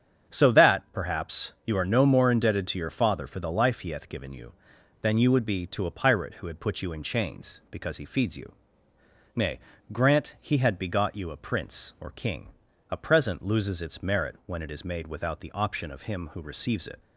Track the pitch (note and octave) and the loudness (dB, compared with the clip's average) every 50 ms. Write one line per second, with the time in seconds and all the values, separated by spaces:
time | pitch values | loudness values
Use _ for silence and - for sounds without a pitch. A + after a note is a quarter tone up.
0 | _ _ _ _ _ _ - - D3+ B2+ A2+ C#3 E3+ C3 G2 - _ _ _ G2 | _ _ _ _ _ _ 2 6 6 8 10 10 8 8 6 2 _ _ _ -4
1 | E2+ F2 E2+ D#2 - - - - - - _ _ _ - G#2+ F#2+ F2+ F#2 G#2+ B2+ | -4 -2 -2 -4 -4 -4 -6 -6 -6 -8 _ _ _ 0 0 2 2 4 4 4
2 | C#3 C#3+ C3+ B2+ B2+ B2 A#2+ A#2 A2+ A2 G#2 G2+ F#2+ - - F#2 E2 D#2 - - | 6 6 6 6 6 4 4 4 4 4 2 2 0 -2 -2 -2 -4 -4 0 2
3 | A#2+ A2 G2 D#2 C#2 C2 - F#2 E2+ E2 E2+ G2+ A#2+ C3 A#2+ - - F2 D2+ D2 | 2 2 2 0 -4 -8 -8 -6 -4 -2 0 2 2 2 0 -2 -6 -6 -6 -6
4 | - - - C#2 B1+ C2+ C#2 B1 A#1 A#1+ - _ _ _ - _ _ _ _ _ | -8 -10 -10 -10 -8 -10 -12 -12 -14 -16 -18 _ _ _ -20 _ _ _ _ _
5 | - G#2+ G#2+ A2+ A#2+ B2+ B2+ C3 A2 G#2+ G2+ F#2 F2 - - - F#2+ E2+ - - | 0 2 4 6 6 6 6 4 2 0 -2 -2 -2 -4 -4 -4 -4 -4 -4 2
6 | - C3+ A#2+ F#2+ D2+ - - - - E2+ D#2+ - - A2 F#2 - - F2 E2 D#2 | 2 4 4 4 0 -6 -10 -10 -10 -10 -10 -4 -4 -4 -2 -2 -6 -4 -6 -6
7 | D2+ - - A#2+ G#2 D2+ G1+ G1+ - - - - _ _ - E2+ - E2+ - - | -6 -4 -2 -2 -2 -2 -6 -10 -14 -14 -14 -16 _ _ -14 -8 -6 -6 -6 -6
8 | D2 - - C3+ B2+ F#2 D2 C#2+ - - - _ _ _ _ _ _ _ _ _ | -10 -4 0 0 0 0 -2 -10 -12 -14 -18 _ _ _ _ _ _ _ _ _
9 | _ _ _ _ _ _ _ A#2 G#2+ E2+ B1+ - - - - _ _ - G#2+ A2 | _ _ _ _ _ _ _ 0 0 0 -2 -6 -14 -20 -20 _ _ -10 -2 2
10 | B2+ C#3 C#3+ D3 - - - - - - D3+ C3+ B2+ A#2+ G2 F2+ F#2+ F2+ F#2 G2+ | 4 4 4 4 2 -2 -12 -12 -4 0 0 2 2 2 0 0 -6 -2 0 0
11 | G#2 - - G#2 F#2 E2 C#2+ - - - B2+ G2 C#2 - - - - - - _ | 0 0 -2 -6 -6 -6 -8 -10 -6 -4 -4 -4 -4 -4 -6 -6 -6 -6 -10 _
12 | - - - - - A#2 E2 A1+ G1+ - - _ _ _ _ _ _ _ - - | -14 -14 -12 -6 -6 -6 -6 -6 -12 -18 -20 _ _ _ _ _ _ _ -10 -10
13 | - - D#3 D#3+ C#3 G#2+ F2 - - G2 G#2+ A2+ G2+ G2+ F#2+ E2+ F2 D#2 - - | 0 4 4 4 4 2 -4 -4 -2 0 0 0 0 0 -4 -4 -6 -8 -8 -6
14 | - F#2 G2+ F#2+ D2+ C2 - - _ - F2+ E2+ D#2 D2 D2+ D2 - F2+ F2 E2+ | -2 -2 0 0 -2 -4 -8 -14 _ -8 -6 -6 -6 -6 -8 -8 -6 -6 -6 -6
15 | D#2+ D#2 D#2 D2+ - E2 D#2+ - - D#2 - G2+ G#2 G#2 - - G2 D#2 C2+ C2+ | -6 -8 -8 -6 -4 -6 -6 -6 -10 -10 -2 -2 -2 -2 -2 -6 -8 -8 -10 -10
16 | - - G#2+ F2+ E2+ D#2+ - F2+ D#2 D2+ D2 - - B2+ A2+ F#2 - - - - | -8 -6 -6 -6 -6 -8 -10 -10 -10 -6 -6 -4 -2 -2 -2 -2 -2 -8 -10 -14
17 | _ _ _ | _ _ _